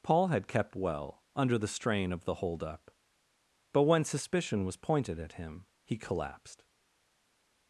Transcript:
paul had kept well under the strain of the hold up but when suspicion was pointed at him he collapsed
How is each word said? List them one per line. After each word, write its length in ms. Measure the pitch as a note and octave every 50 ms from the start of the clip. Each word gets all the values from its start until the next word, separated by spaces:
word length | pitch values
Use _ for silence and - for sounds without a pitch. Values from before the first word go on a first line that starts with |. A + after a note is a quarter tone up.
| -
paul 240 | - D#3 E3+ F#3+
had 200 | F#3 D3 G2+ -
kept 280 | - - A#2 G2+ - -
well 500 | F#2+ F#2 F2 D2+ D2 C#2+ C#2+ - _ _ _ _
under 220 | C#3 C3+ B2+ A#2+ A2
the 100 | G#2+ G#2
strain 440 | - - - B2 G#2+ G2+ F#2+ F2+
of 120 | F2+ F2 -
the 100 | - F2
hold 280 | - G2+ F2 E2+ D#2+
up 280 | E2 D#2 D#2 - _ - _ _ _ _ _ _ _ _ _ _ _ _ _ _ _ _
but 100 | - C#3
when 220 | C#3+ D3+ E3 D#3+ D3+
suspicion 600 | - - C#3+ - - - F3+ - - - G#2 F#2+
was 120 | F#2 -
pointed 420 | - - - D#3+ D3 B2 - E2 E2
at 160 | E2 - -
him 320 | - E2+ D#2+ D#2+ F2 F#2+ _ _ _ _
he 120 | - A#2+
collapsed 680 | A2 - - G2 E2+ D2 C#2 C2+ - _ - - _ _ _ _ _ _ _ _ _ _ _ _ _ _ _ _ _ _ _ _ _ _